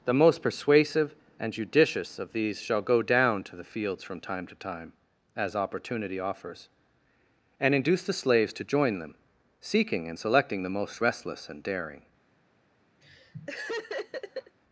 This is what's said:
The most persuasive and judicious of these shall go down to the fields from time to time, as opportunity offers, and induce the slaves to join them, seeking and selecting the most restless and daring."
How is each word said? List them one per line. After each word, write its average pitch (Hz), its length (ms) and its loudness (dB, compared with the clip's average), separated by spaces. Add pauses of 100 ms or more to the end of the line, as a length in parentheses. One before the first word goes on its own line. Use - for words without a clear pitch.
The 123 120 2
most 156 260 6
persuasive 151 720 2 (260)
and 110 140 -4
judicious 113 640 2
of 98 160 -8
these 107 260 -2
shall 107 220 -2
go 117 220 2
down 120 400 4
to - 120 -16
the 87 80 -12
fields 101 400 -6
from 90 160 -10
time 92 280 -8
to - 80 -20
time, 85 380 -10 (420)
as 104 200 -4
opportunity 98 640 -4
offers, 92 500 -8 (880)
and 139 160 4
induce 156 260 2
the 196 120 -4
slaves 117 400 4
to - 100 -10
join 131 340 2
them, 78 160 -10 (460)
seeking 98 500 0
and 85 100 -10
selecting 113 460 2
the 92 60 -4
most 101 320 -4
restless 98 500 -2
and 73 140 -14
daring." 85 440 -6 (2750)